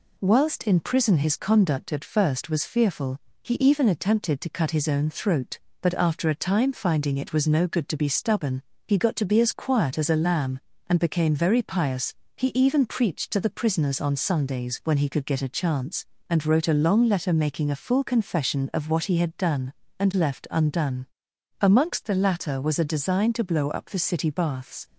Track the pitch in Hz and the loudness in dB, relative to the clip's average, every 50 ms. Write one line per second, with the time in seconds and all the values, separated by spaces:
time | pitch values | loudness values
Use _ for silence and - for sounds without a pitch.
0 | _ _ _ _ - 185 214 254 294 320 - - - 220 185 170 - - - 262 | _ _ _ _ 0 2 4 4 4 2 -2 -4 0 2 2 2 2 0 -2 0
1 | - - 180 143 143 156 - - - - 220 220 196 151 139 131 - - 151 143 | 2 2 2 2 2 0 -2 -4 0 2 4 4 4 2 0 -4 -4 -6 -6 -6
2 | - - - 214 196 151 131 - - - - - - - - 240 233 196 - - | -8 -2 0 0 2 2 0 -4 -4 -4 -4 -4 -4 -4 0 0 0 0 0 -2
3 | 139 131 131 - - - - _ _ - 240 - 262 269 294 - 269 220 175 - | -4 -4 -4 -8 -10 -20 -20 _ _ -6 -2 2 4 2 4 4 2 2 2 0
4 | - 185 220 214 - - 143 - - 165 - - 165 151 - 156 143 151 143 143 | 0 0 0 0 0 -2 -2 -2 -4 -10 -4 -2 -2 0 0 -2 0 0 0 0
5 | 147 156 - - - 214 175 135 127 _ - - - - - _ - 180 170 - | 0 -2 -4 -2 -2 0 0 0 -2 _ -12 -18 -18 -20 -20 _ -2 -2 0 2
6 | 185 170 156 - - 160 151 _ - 180 196 214 247 269 262 - - 180 160 151 | 0 0 0 0 -2 -2 -2 _ -2 0 0 2 2 0 -2 -2 0 0 0 2
7 | 143 147 139 135 - - - 156 139 151 151 156 180 165 - 175 - - 160 139 | 0 0 -2 -2 -4 -2 -2 0 2 2 2 2 2 0 0 -4 -2 -2 -4 -2
8 | 151 143 - - - 226 214 202 156 135 127 135 - - - - _ - 208 180 | -2 -2 -2 -2 0 0 -2 0 0 -4 -4 -6 -8 -12 -20 -20 _ 0 0 2
9 | - 226 - - 214 180 208 220 233 220 - - - - 262 233 165 131 127 156 | 2 0 0 -2 -2 2 2 2 2 2 -2 -6 -4 0 0 2 2 0 0 -2
10 | 151 - 160 156 160 175 175 156 139 131 131 131 _ _ - - _ - 185 165 | 0 0 0 2 2 0 0 0 0 -2 -4 -6 _ _ -20 -20 _ -2 0 0
11 | 175 175 - 175 165 156 151 143 170 180 220 247 - - 170 180 156 135 131 131 | 0 0 0 0 0 2 2 2 2 2 2 0 0 -2 -2 -2 0 0 -2 -4
12 | - - - - - - _ - - 262 - 254 262 269 311 294 262 - - - | -6 -8 -10 -16 -20 -20 _ -4 -4 -2 2 2 2 4 4 2 0 0 0 0
13 | 254 190 - - - - - 202 175 - _ - - 220 - - 147 139 139 - | 0 0 0 -4 -10 -4 -4 -2 -2 -2 _ 0 -2 0 0 2 0 0 -2 -2
14 | 151 143 143 - - - 180 156 143 131 135 123 123 123 123 - _ 160 156 139 | 0 -2 0 -2 0 0 0 0 0 -2 -2 -4 -4 -6 -8 -6 _ 0 0 2
15 | 147 139 - 151 135 - - 131 139 131 - - - 170 156 139 127 160 - - | 0 0 -2 -4 -2 -2 -2 -2 -2 -6 -4 -2 -2 0 0 -2 -4 -6 -8 -10
16 | - - - - - - 170 160 - 151 156 160 160 170 151 147 151 165 196 226 | -12 -14 -20 -20 -6 -2 -2 0 2 2 2 2 2 2 2 4 4 4 4 4
17 | 240 233 214 180 - 185 165 160 151 147 - - 151 147 143 - - - 247 269 | 4 2 2 0 2 0 2 2 2 0 -2 -2 -2 -2 -2 -4 -2 -2 0 0
18 | 269 - 254 233 208 - - 165 139 - - 139 135 139 - 160 147 156 160 160 | 0 0 0 -2 0 0 -2 -2 -2 -2 -2 -2 -4 -2 -2 -4 -2 0 -2 -2
19 | - - 180 165 170 170 - - 190 170 151 135 127 127 - _ - - _ _ | 0 0 0 0 0 -2 -2 -2 -2 0 0 -2 -4 -6 -10 _ -20 -20 _ _
20 | 196 196 170 190 170 143 135 - - - 170 165 156 151 - 175 151 139 127 127 | -2 0 2 2 0 0 -2 -6 -10 -4 -2 0 0 2 0 0 -2 -2 -4 -6
21 | 131 _ _ _ _ _ _ _ _ _ _ _ - 190 196 247 311 349 - - | -8 _ _ _ _ _ _ _ _ _ _ _ 4 4 6 4 4 2 -4 -8
22 | _ - 196 185 196 196 180 - - 151 135 135 135 151 147 - 165 147 165 147 | _ -2 -2 0 2 0 0 -2 -4 -4 -4 -2 -2 -2 0 0 0 -2 -2 -4
23 | - - 180 190 208 233 226 - 208 - 170 156 143 147 - 82 - - - 180 | -2 0 0 0 0 0 0 -2 -2 0 0 0 0 -2 -4 -6 -8 -6 -6 -6
24 | - - 180 156 - 156 151 - 170 151 135 131 127 - - - - _ _ | -4 -4 -4 -2 -2 -2 -2 0 -2 -2 -2 -6 -8 -12 -16 -18 -18 _ _